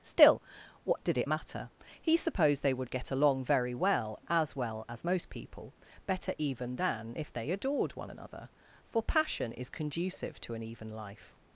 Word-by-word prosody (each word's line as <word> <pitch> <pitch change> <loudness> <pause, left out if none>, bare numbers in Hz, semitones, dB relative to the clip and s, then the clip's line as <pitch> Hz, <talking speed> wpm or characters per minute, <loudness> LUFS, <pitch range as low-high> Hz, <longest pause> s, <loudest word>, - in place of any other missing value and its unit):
Still, - - +8 0.4
what - - 0
did - - +1
it - - +1
matter? - - -3 0.3
He 325 -1 +4
supposed 160 - +4
they 140 -2 +3
would 130 -1 -5
get 130 +1 -3
along 135 -1 +3
very 125 -3 +1
well 120 - 0
as 165 -3 +2
well 110 -4 -4
as 120 0 -5
most 180 0 +1
people; - - -12 0.3
better 190 -2 +2
even 125 -4 -3
than 115 0 -2
if 150 - -6
they 120 +6 -4
adored 265 +10 -1
one - - -8
another; - - -13 0.4
for 225 -1 0
passion 310 - +1
is 125 +1 -5
conducive 165 +4 -2
to 115 - -5
an 115 - -6
even 110 -1 -9
life. 110 -1 -12
135 Hz, 175 wpm, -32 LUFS, 115-175 Hz, 0.4 s, Still